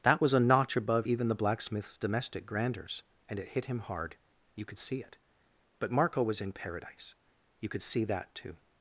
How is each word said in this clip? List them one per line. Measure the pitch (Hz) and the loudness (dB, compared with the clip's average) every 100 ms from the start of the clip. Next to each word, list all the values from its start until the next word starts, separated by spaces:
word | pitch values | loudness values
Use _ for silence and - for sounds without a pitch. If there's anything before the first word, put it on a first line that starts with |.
That | 123 147 | 6 6
was | 147 | 6
a | 131 | 6
notch | 120 131 131 127 | 6 6 4 -2
above | 107 117 | 2 0
even | 120 120 117 | 2 0 0
the | |
blacksmith's | 107 104 110 - 104 - - | 2 2 2 -2 -4 -6 -6
domestic | 104 113 - 92 | -2 -2 -2 -8
grandeurs, | - 104 123 117 - - _ _ - | -4 0 0 -2 -8 -12 _ _ -10
and | 101 | -8
it | - | -4
hit | 131 | -4
him | 123 120 | -2 -6
hard; | 98 87 82 - _ _ _ | -4 -6 -6 -10 _ _ _
you | - | -12
could | 104 104 | -10 -6
see | - 131 | -4 -6
it. | - - _ _ _ _ _ _ | -8 -20 _ _ _ _ _ _
But | 101 | 0
Marco | 123 165 139 | 2 2 2
was | 113 107 | 0 0
in | 98 | -4
Paradise; | - 95 85 - - - - _ _ _ _ | -6 -8 -8 -12 -14 -16 -16 _ _ _ _
you | 107 | -8
could | 98 | -2
see | - 120 | 0 0
that, | 107 95 - | 0 -2 -4
too. | - - 80 _ _ | -12 -14 -16 _ _